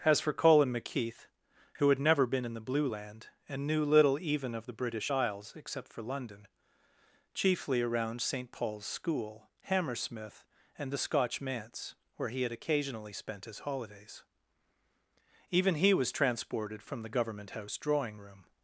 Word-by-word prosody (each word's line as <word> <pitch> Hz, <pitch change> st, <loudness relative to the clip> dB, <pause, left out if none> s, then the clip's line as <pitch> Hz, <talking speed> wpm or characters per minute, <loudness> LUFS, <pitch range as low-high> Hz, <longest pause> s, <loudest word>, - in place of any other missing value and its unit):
As 155 Hz, -1 st, +7 dB
for 150 Hz, -, 0 dB
Colin 150 Hz, -5 st, +7 dB
McKeith 115 Hz, -1 st, -4 dB, 0.5 s
who 145 Hz, -, +4 dB
had 140 Hz, -1 st, +5 dB
never 145 Hz, -2 st, +5 dB
been 130 Hz, 0 st, -1 dB
in 115 Hz, -, -5 dB
the 115 Hz, -, -7 dB
Blue 140 Hz, +6 st, 0 dB
Land 105 Hz, -2 st, -6 dB, 0.2 s
and 140 Hz, 0 st, -4 dB
knew 155 Hz, 0 st, +2 dB
little 145 Hz, -2 st, +7 dB
even 150 Hz, -7 st, -2 dB
of 115 Hz, -1 st, -6 dB
the 125 Hz, -, -9 dB
British 115 Hz, +2 st, -2 dB
Isles 105 Hz, -7 st, -1 dB
except -, -, -8 dB
for 115 Hz, -, -10 dB
London 115 Hz, -5 st, -7 dB, 0.9 s
chiefly 150 Hz, -10 st, +2 dB
around 115 Hz, 0 st, -1 dB
Saint 125 Hz, -1 st, -1 dB
Paul's 105 Hz, -1 st, -5 dB
School, 110 Hz, -10 st, -4 dB
Hammersmith 120 Hz, -, -3 dB, 0.3 s
and 140 Hz, -1 st, -6 dB
the 140 Hz, -, -1 dB
Scotch 130 Hz, -6 st, +1 dB
Manse 125 Hz, -4 st, -6 dB, 0.2 s
where -, -, -2 dB
he 130 Hz, +2 st, -2 dB
had 120 Hz, -1 st, -1 dB
occasionally 125 Hz, -6 st, -2 dB
spent 100 Hz, +1 st, -8 dB
his 110 Hz, -3 st, -10 dB
holidays 110 Hz, -8 st, -7 dB, 1.3 s
even 185 Hz, -1 st, +4 dB
he 195 Hz, +5 st, +6 dB
was 130 Hz, -, +2 dB
transported 110 Hz, -5 st, -1 dB
from 130 Hz, +3 st, -7 dB
the 110 Hz, -, -8 dB
Government 110 Hz, -4 st, -2 dB
House 105 Hz, -1 st, -6 dB
drawing 140 Hz, -8 st, -1 dB
room. 100 Hz, -3 st, -18 dB
125 Hz, 160 wpm, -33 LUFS, 110-145 Hz, 1.3 s, As